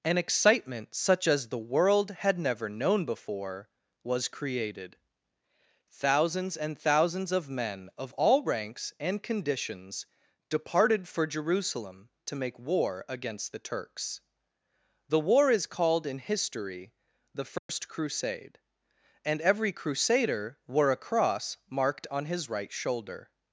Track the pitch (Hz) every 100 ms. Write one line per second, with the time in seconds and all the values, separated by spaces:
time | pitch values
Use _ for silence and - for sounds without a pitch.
0 | 156 180 175 - 208 233 127 120 107 -
1 | - 185 170 147 120 120 113 135 190 202
2 | 202 185 196 180 151 113 110 104 143 208
3 | 143 110 - 101 98 95 107 _ _ _
4 | 120 127 123 - 143 127 107 98 92 _
5 | _ _ _ _ _ _ _ _ _ -
6 | 139 143 165 170 185 - 151 147 156 147
7 | 170 180 185 185 143 131 113 98 92 -
8 | 131 - 160 277 220 117 107 117 - _
9 | 156 208 - 214 143 131 - 95 95 -
10 | - _ _ _ _ 156 - 175 226 214
11 | 180 - 156 147 151 190 185 127 98 95
12 | 110 _ - 139 127 - 123 180 117 90
13 | - 127 123 107 - 113 - 110 - -
14 | - - _ _ _ _ _ _ _ _
15 | _ 156 151 254 285 220 - - 165 165
16 | 156 135 - 208 - 117 98 92 95 _
17 | _ _ _ - 135 - - - - -
18 | 151 - 120 90 - _ _ _ _ _
19 | _ _ 147 156 170 208 214 - 160 135
20 | - 247 220 110 107 - - 139 139 131
21 | - 226 143 104 - - _ 135 135 143
22 | - 143 151 180 131 104 104 - 139 123
23 | 98 87 85 _ _